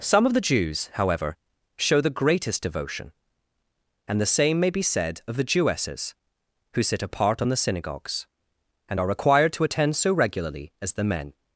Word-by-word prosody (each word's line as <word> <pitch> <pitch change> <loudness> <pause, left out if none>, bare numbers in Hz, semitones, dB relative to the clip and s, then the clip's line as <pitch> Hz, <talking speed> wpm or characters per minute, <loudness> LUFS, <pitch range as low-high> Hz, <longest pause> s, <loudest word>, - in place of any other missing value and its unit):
Some 205 +3 +5
of 260 - +3
the 255 - +3
Jews, 90 - 0
however, 85 -6 -1 0.4
show 145 - +4
the 160 - +1
greatest 145 - 0
devotion, - - -6 1.0
and 105 +1 -1
the 105 - +1
same 150 +9 +4
may 180 +1 +3
be 195 - -2
said 80 - 0
of 115 +2 -7
the 140 - +1
Jewesses, 170 +6 -1 0.6
who - - +1
sit - - 0
apart 105 +3 0
on 120 - 0
the 130 - +1
synagogues, 95 -8 -3 0.6
and 95 - -3
are 90 0 0
required 140 +9 +4
to 160 - 0
attend 150 -1 +1
so 190 +4 +3
regularly 80 - -2
as 95 -2 -2
the 105 - -4
men. 85 -9 -3
125 Hz, 175 wpm, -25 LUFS, -, 1.0 s, Some